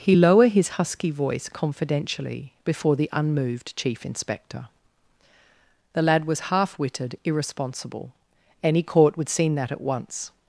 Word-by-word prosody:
He 190 -2 +6
lower 185 +7 +9
his 195 -6 +3
husky 175 -1 -2
voice 140 -3 -3
confidentially 150 -2 -4
before 155 -2 +1
the 150 +1 -1
unmoved 145 -5 -2
Chief 120 -3 -4
Inspector. 65 - -8 1.2
"The 160 - -1
lad 160 0 +4
was 160 -1 -3
half 195 0 0
witted, 130 -3 -5
irresponsible. 140 - -5 0.5
Any 165 +1 +3
court 160 -1 +5
would 155 -4 -3
seen 160 -3 +1
that 130 -3 -3
at - - -10
once. 130 -3 -5
155 Hz, 135 wpm, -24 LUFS, 135-165 Hz, 1.2 s, lower